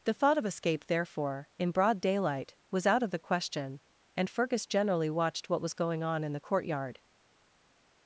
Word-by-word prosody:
The 225 - +1
thought 290 +4 +5
of 215 - -1
escape, 170 -4 -1
therefore, 150 -5 -2
in 180 0 +1
broad 190 +3 +3
daylight 185 -9 0
was 190 0 +1
out 240 +5 +6
of 225 - -1
the 175 - -2
question; 150 -6 -3 0.3
and 185 +1 0
Fergus 240 -1 0
generally 190 -7 +2
watched 165 0 0
what 175 -2 0
was 165 -1 -3
going 165 -2 -1
on 160 -1 -1
in 150 - -3
the 145 - -4
courtyard. 145 - -2
175 Hz, 180 wpm, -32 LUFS, 155-195 Hz, 0.3 s, out